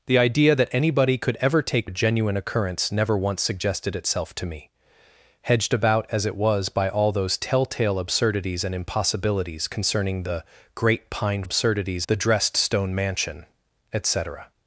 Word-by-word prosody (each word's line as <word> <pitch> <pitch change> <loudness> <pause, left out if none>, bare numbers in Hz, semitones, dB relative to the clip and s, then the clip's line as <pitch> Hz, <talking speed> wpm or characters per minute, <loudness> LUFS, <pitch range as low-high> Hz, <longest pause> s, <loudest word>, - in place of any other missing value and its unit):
The 130 -1 +5
idea 150 +5 +5
that 125 -3 +2
anybody 130 -2 +3
could 125 -1 -2
ever 155 +5 +4
take 115 -8 -2
a 95 - -11
genuine 110 +1 +1
occurrence 95 -3 -2
never 105 +1 +1
once 100 -1 -1
suggested 95 0 -2
itself - - -2
to - - -5
me, 80 -3 -11 0.7
hedged 120 0 +2
about 110 -1 +3
as 110 -2 0
it 105 - -3
was 100 -2 +1
by 95 0 0
all 105 +2 +1
those 95 -3 0
telltale 120 -6 0
absurdities 95 -1 0
and 95 -2 -4
impossibilities 90 -2 -2
concerning 95 -2 -1
the 85 -3 -5 0.3
"great 115 0 +1
pine 100 -2 -3
absurdities," 95 -2 0
the 110 - +2
"dressed 110 -1 +2
stone 95 -2 +2
mansion," 95 -2 -3 0.5
et - - -2
cetera. - - -2
105 Hz, 160 wpm, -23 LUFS, 95-115 Hz, 0.7 s, The